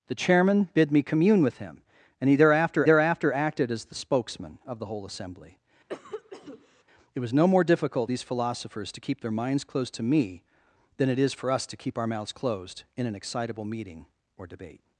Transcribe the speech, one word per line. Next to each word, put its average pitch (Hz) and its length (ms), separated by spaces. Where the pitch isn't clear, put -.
The 127 80
chairman 185 580
bid 156 180
me 147 120
commune 175 380
with 127 160
him 78 240
and 131 100
he 139 60
thereafter 156 500
thereafter 156 500
acted 143 400
as 110 140
the - 100
spokesman - 720
of 120 120
the 107 80
whole 104 180
assembly. 90 520
It 139 60
was 120 120
no 151 160
more 185 160
difficult 147 460
these 123 160
philosophers 120 680
to - 80
keep - 220
their 113 100
minds 127 320
closed 131 320
to 117 60
me 113 400
than 135 100
it 127 100
is 135 140
for - 180
us 127 180
to - 80
keep - 220
our 113 80
mouths 110 280
closed 98 500
in 123 80
an 107 100
excitable 113 480
meeting 98 420
or 95 80
debate. 87 400